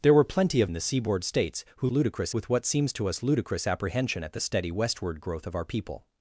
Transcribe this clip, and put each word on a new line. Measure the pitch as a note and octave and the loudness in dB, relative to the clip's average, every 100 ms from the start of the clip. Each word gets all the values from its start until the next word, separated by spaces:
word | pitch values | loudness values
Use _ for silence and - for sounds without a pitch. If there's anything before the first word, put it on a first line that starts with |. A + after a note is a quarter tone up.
There | D3 | 8
were | D3 | 8
plenty | C3 - F#3+ B2+ | 6 2 2 4
of | G2 | 2
in | |
the | E2 | 0
seaboard | - C3 A2 G2 | -2 -2 0 -2
States | - C#3 E2+ - - - | 0 -2 -2 -4 -16 -4
who | B2+ | 0
ludicrous | B2+ B2+ - F2 | 2 0 0 -4
with | A2+ - | -4 0
what | B2 | -2
seems | - D3 C#3+ | 2 0 0
to | - G2+ | 0 -4
us | E2+ | -2
ludicrous | B2 D3 - F2 G#2 | 0 0 0 -4 -2
apprehension | F#2 F#2+ B2 C3 F#2 | -2 -2 -2 -2 -4
at | D#2 | -6
the | - | -6
steady | - G2 F2 | -2 -2 -2
westward | F2+ A2+ - F#2 D#2+ | -2 -4 -2 -6 -4
growth | F#2 E2 F#2+ | -6 -6 -6
of | |
our | E2+ E2 | -6 -4
people. | A2 - D2 _ _ | -6 -6 -12 _ _